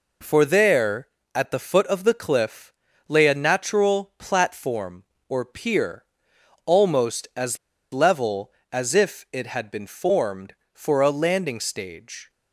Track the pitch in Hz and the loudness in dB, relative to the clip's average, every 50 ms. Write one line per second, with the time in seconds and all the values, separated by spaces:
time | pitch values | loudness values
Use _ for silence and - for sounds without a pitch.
0 | _ _ _ _ - - - 151 151 135 165 202 214 208 170 131 113 104 101 120 | _ _ _ _ -6 0 2 2 4 4 4 4 4 4 4 2 2 0 -4 -6
1 | - _ _ _ _ _ _ 131 135 _ - 127 - - - 185 196 - 202 180 | -10 _ _ _ _ _ _ -6 -4 _ -4 -8 -6 2 2 2 2 2 -4 0
2 | 185 226 233 - - - 143 120 110 107 - - - _ _ _ _ _ _ _ | 0 0 0 0 -2 -2 0 0 0 -2 -6 -18 -20 _ _ _ _ _ _ _
3 | _ - 151 156 156 147 139 143 143 156 175 196 - - - 208 202 202 202 196 | _ 0 4 4 4 4 4 2 2 0 0 0 -2 -2 0 2 2 2 0 -2
4 | 196 _ _ _ - - 196 185 180 - - - - 139 120 110 98 90 90 90 | -4 _ _ _ -6 -2 2 2 2 0 -2 -8 -6 -6 -4 -4 -6 -8 -12 -18
5 | _ _ _ _ _ _ 135 127 120 _ _ - - 233 220 160 113 87 87 104 | _ _ _ _ _ _ -6 -6 -6 _ _ -10 -6 -2 0 0 0 -2 -6 -14
6 | _ _ _ _ _ _ _ _ _ _ _ _ _ - 170 196 208 185 151 131 | _ _ _ _ _ _ _ _ _ _ _ _ _ 2 4 4 4 4 2 0
7 | 120 117 - - - - _ - 127 123 117 - _ _ _ _ _ _ 127 131 | 0 0 -4 -8 -12 -10 _ -6 -4 -4 -6 -8 _ _ _ _ _ _ 0 2
8 | 151 180 190 139 123 110 101 98 101 _ _ _ _ _ - 127 127 123 147 202 | 2 2 4 2 -2 -4 -4 -6 -8 _ _ _ _ _ -6 -6 -4 0 2 2
9 | 208 - - - - _ - 131 120 120 - 123 113 104 117 107 104 92 - - | 2 2 -2 -18 -18 _ -10 -10 -10 -8 -8 -8 -8 -8 -10 -12 -10 -12 -14 -4
10 | - 180 202 175 123 104 98 95 95 95 _ _ _ _ _ _ - - 147 135 | -2 0 0 0 0 -2 -6 -10 -14 -18 _ _ _ _ _ _ -2 0 2 2
11 | 139 143 143 143 160 170 180 190 185 147 120 110 - - - 113 98 92 85 85 | 2 2 2 0 -2 0 0 -2 -4 -6 -8 -6 -8 -8 -8 -8 -12 -12 -14 -18
12 | 113 - - - - _ _ _ _ _ | -18 -18 -18 -18 -18 _ _ _ _ _